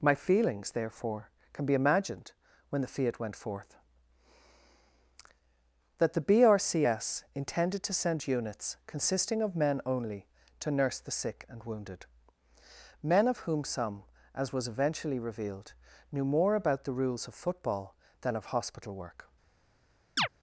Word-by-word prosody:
My 145 -1 +7
feelings, 145 - +2
therefore, 110 -1 -5 0.2
can 145 - -4
be 140 - +5
imagined 145 +9 +2 0.4
when 140 - 0
the 130 - -2
fiat 130 -2 -1
went 110 -3 -5
forth 100 -3 -9 2.2
that 165 -1 +4
the 170 - +1
B 205 - +7
R 215 -4 +10
C 175 -6 +3
S 115 -1 0
intended 170 +8 -1
to 195 - -2
send 165 -5 +1
units 120 -6 -2
consisting 190 - +1
of 200 -5 -1
men 145 -3 +2
only 115 -7 -3 0.3
to 150 - -2
nurse 135 -3 +1
the - - -12
sick - - -3
and 115 0 -15
wounded! 105 -5 -9 1.0
Men 180 +9 +6
of 250 -1 +1
whom 155 -4 -2
some, 105 -7 -3 0.3
as 135 -1 -3
was 125 -2 -1
eventually 140 +2 -1
revealed, 105 -4 -7 0.4
knew 140 -1 -1
more 160 +10 +4
about 145 -9 +1
the 135 - -3
rules 125 -2 -1
of - - -15
football 175 - -4 0.2
than - - -1
of - - -8
hospital 100 - -4
work. 90 -3 -14
135 Hz, 145 wpm, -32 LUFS, 115-165 Hz, 2.2 s, R